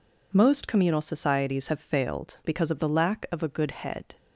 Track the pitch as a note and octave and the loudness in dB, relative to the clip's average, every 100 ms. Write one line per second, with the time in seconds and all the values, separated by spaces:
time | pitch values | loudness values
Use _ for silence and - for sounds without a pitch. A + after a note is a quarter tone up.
0 | _ _ _ F#3+ B3 C#4+ - G#3+ F3+ D#3 | _ _ _ 4 6 4 0 2 4 2
1 | - D#3 D3+ C#3 C#3 C3+ - D3+ - C#3+ | -2 -2 0 0 0 -4 -2 -6 0 0
2 | B2+ D2 - - - D#3 D#3+ D3 D#3 D#3 | 0 -4 -8 -8 -6 -2 -2 0 0 2
3 | E3+ G#3+ - D#3+ D#3+ - D3+ - - - | 0 -2 -6 -4 -4 -2 -4 -4 -8 -8
4 | - - _ | -10 -20 _